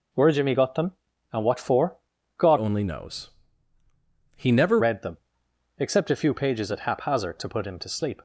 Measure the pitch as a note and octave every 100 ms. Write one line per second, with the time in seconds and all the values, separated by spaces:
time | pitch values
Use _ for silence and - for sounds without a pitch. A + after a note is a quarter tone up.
0 | _ - D3+ C#3+ C#3 B2+ C3 - F3 _
1 | _ _ _ A2+ A2 B2+ - B2+ F3 -
2 | _ _ _ - E3+ D3 A2 G#2 G2+ D2
3 | - - - _ _ _ _ _ _ _
4 | _ _ _ _ C3 A#2+ F3 A3+ A#2 G#2
5 | F2+ E2 _ _ _ _ _ _ C#3 G#3
6 | - C#3 D3+ B2+ C#3 A2+ G2+ G2+ - A2
7 | - C3+ F#2 - G2+ A2+ G2 F2+ - -
8 | D3+ G#2